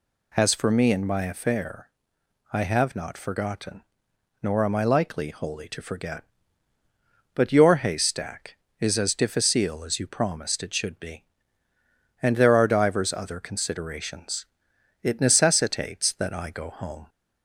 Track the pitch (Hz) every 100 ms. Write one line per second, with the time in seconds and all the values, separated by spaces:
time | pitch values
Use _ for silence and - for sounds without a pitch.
0 | _ _ _ - 107 - 110 113 123 95
1 | 98 98 90 - - 117 80 - - _
2 | _ _ _ _ _ 107 95 117 131 98
3 | 85 - - 98 101 101 - 98 _ _
4 | _ _ _ _ 104 104 107 104 110 139
5 | 165 - 76 - 78 76 76 - - 90
6 | 87 76 _ _ _ _ _ _ _ _
7 | _ _ _ - 123 143 156 160 107 78
8 | - - - - - _ _ _ 110 101
9 | 98 - 120 - - 127 92 78 82 -
10 | 90 - 107 80 76 - 90 - 98 80
11 | 82 80 _ _ _ _ _ _ _ _
12 | _ _ 127 117 123 117 113 107 104 98
13 | 95 - 95 85 - 101 - 85 82 78
14 | - 82 - - - _ _ _ _ _
15 | 120 117 127 - 160 - 113 - - -
16 | - - 92 90 87 82 80 - 90 78
17 | 78 _ _ _